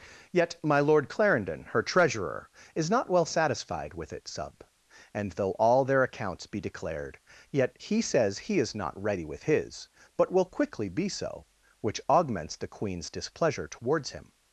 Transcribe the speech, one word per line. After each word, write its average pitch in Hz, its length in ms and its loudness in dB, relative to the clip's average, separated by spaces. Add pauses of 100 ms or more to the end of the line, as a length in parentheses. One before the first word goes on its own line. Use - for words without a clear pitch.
(300)
Yet 170 320 2
my 147 160 4
lord 147 320 4
Clarendon, 104 540 2 (100)
her 110 100 4
treasurer, 107 640 0 (240)
is 160 160 -2
not 233 200 0
well 180 160 4
satisfied 98 680 -2
with 82 180 -8
it; - 160 -12
sub - 340 -12 (500)
and 104 200 -4
though 95 260 0
all 120 240 6
their 131 200 2
accounts 101 440 -6
be 104 140 -6
declared, 80 580 -8 (320)
yet 127 300 0
he 220 200 0
says 107 360 2 (100)
he 202 120 2
is 113 140 0
not 95 240 -6
ready 98 280 -2
with 71 180 -10
his, 110 460 -2 (260)
but 170 160 2
will 185 140 4
quickly - 420 -4
be 151 220 -2
so, - 380 -8 (340)
which 107 180 -2 (100)
augments 127 460 2
the - 140 -8
queen's 90 400 -6
displeasure 95 580 -4
towards 139 440 -4
him." - 200 -18 (220)